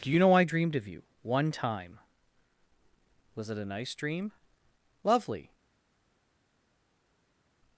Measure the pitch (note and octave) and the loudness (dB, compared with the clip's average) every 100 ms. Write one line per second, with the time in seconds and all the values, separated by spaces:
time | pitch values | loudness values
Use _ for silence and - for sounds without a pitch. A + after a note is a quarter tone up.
0 | C3+ E3 F#3+ F#3 F3 E3 E3 D3 G2+ E2 | 2 4 8 6 4 0 0 -2 -6 -16
1 | _ _ A2+ B2+ D#3 D3+ B2 G#2 F2 - | _ _ -2 0 0 -2 -4 -4 -10 -18
2 | _ _ _ _ _ _ _ _ _ _ | _ _ _ _ _ _ _ _ _ _
3 | _ _ _ - G#2+ G#2 G2 G2 B2+ - | _ _ _ -12 -8 -6 -6 -8 -8 -8
4 | D3+ E3 G#3 _ _ _ _ _ _ _ | -6 -6 -8 _ _ _ _ _ _ _
5 | F#3+ A#3+ G3+ G2 C2+ _ _ _ _ _ | 2 2 0 -10 -12 _ _ _ _ _
6 | _ _ _ _ _ _ _ _ _ _ | _ _ _ _ _ _ _ _ _ _
7 | _ _ _ _ _ _ _ | _ _ _ _ _ _ _